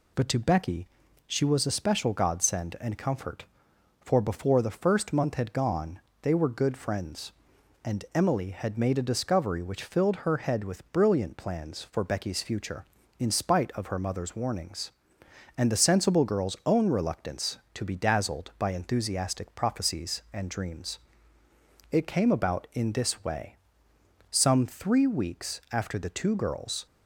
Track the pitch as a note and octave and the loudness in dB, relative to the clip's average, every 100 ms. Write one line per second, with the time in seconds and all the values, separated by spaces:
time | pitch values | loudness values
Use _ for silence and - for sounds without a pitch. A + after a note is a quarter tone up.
0 | _ - B2+ B2 A2 F#3 - E2+ F2 _ | _ -2 0 0 4 2 2 -6 -8 _
1 | _ _ _ - D3 C#3+ C#3 - G3+ G#3 | _ _ _ 0 2 2 2 0 0 2
2 | A#2+ G#2 F2+ E2+ - F#2 E2+ - A#2 G#2 | 0 2 2 2 0 0 -6 -6 -6 -4
3 | - C3+ - - - _ _ _ _ _ | -4 -4 -6 -10 -20 _ _ _ _ _
4 | - B2+ A2 - C#3 C3 G#2+ - F3 G#3 | 2 4 4 0 4 4 4 0 2 2
5 | - D3 C#3+ - A2 - C3 E2 D#2+ F2+ | 0 0 0 -2 -4 0 0 -2 -6 -12
6 | _ _ C#3 E3 D3+ A2+ C3+ B2+ - G#2 | _ _ 0 2 2 2 0 0 -4 -4
7 | E2+ D2+ - _ _ _ _ _ - G#2 | -4 -10 -14 _ _ _ _ _ -6 -4
8 | - D#3 F#3 A#2 F#2 F#2 A2+ G#2+ A#2+ C3+ | -2 2 2 2 -2 -4 -4 0 2 2
9 | B2+ A#2+ - F#3 A#2+ E2+ F2 F#2+ - F3 | 0 -2 2 0 2 -2 -4 -8 -2 0
10 | F#3+ F#3+ - D#3 - A#2 G2+ F2+ - E3 | 2 0 -2 -2 0 -2 -2 -8 -4 2
11 | G#3+ E3+ F#2+ - G2+ E2+ D2+ F2 - - | 4 4 0 -6 -6 -6 -8 -12 -6 -4
12 | F#2 G2 G#2 F#2 - G#2+ - D#2 - _ | 0 -2 -2 -6 -4 -4 -4 -10 -12 _
13 | _ _ A#2+ - - F3 A#2 - G2 F#2+ | _ _ -2 0 4 2 2 -4 -4 -2
14 | F#2+ F2+ F2 A2 B2+ G2+ E2+ F#2+ - _ | -2 -2 -6 -4 -4 -4 -8 -10 -12 _
15 | _ _ - - - - A#2+ A2 - F#3 | _ _ -20 -20 -14 0 2 4 4 6
16 | G3 F3+ A#2+ G2+ F#2+ - - A#3 G#3+ A2+ | 6 4 4 0 -2 -4 2 4 4 2
17 | D#2+ D#2+ - C#2 - - _ - G2 F#2 | 0 -4 -8 -6 -6 -8 _ -8 -6 0
18 | G#2+ G#2+ G2 D2 - - G2+ F#2 F2 B2 | 4 4 2 -6 -10 -4 -2 -2 -2 -2
19 | G#2+ F#2 F2+ - - - A#2 - - E2 | -2 -4 -4 -6 -10 -2 -4 -2 -4 -4
20 | F2 - - G2+ F#2 G2 F2+ D#2+ - - | -8 -10 -10 -8 -6 -4 -6 -6 -12 -12
21 | _ _ _ _ _ _ _ - _ D#3 | _ _ _ _ _ _ _ -20 _ -2
22 | D#3+ E3+ A#3 D3 F#2+ F2+ - B2 A2+ A#2 | 0 2 2 4 2 0 -4 -4 -2 0
23 | A#2+ - E2+ D2+ - _ _ _ _ _ | -2 -4 -6 -6 -10 _ _ _ _ _
24 | _ _ _ - C3+ C3 A#2+ - F#3 B3+ | _ _ _ 2 4 4 2 -4 2 4
25 | C4+ F#3 F2 E2+ - - _ A#2 - G#2 | 4 0 -4 -4 -10 -12 _ -4 -2 -4
26 | F2+ - F#3+ A3 F#2 C#2 - - - _ | -6 -2 -2 0 -2 -4 -6 -8 -10 _